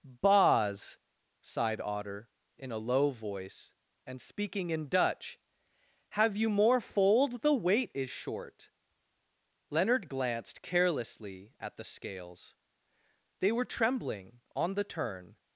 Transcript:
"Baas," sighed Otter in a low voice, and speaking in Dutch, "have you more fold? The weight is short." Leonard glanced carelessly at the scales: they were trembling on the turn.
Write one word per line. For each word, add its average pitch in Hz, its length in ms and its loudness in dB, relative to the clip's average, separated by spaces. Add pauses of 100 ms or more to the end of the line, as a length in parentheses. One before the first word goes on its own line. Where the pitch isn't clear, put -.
"Baas," 131 920 4 (440)
sighed 110 380 -2
Otter 104 500 -6 (280)
in 131 140 -10
a 113 60 -4
low 127 340 2
voice, 101 640 -8 (320)
and 131 160 -8
speaking 202 480 -4
in 160 200 -2
Dutch, 165 500 0 (720)
"have 208 240 2
you 220 140 2
more 220 320 4
fold? 233 600 2
The 302 120 4
weight 214 400 2
is 135 160 -2
short." - 640 -8 (960)
Leonard 190 400 2
glanced 123 520 -2
carelessly 120 1000 -2
at 107 180 -8
the 110 60 -10
scales: 92 720 -8 (840)
they 196 120 4
were 233 140 0
trembling 123 760 -2 (140)
on 170 180 0
the 202 100 0
turn. 104 540 -6 (180)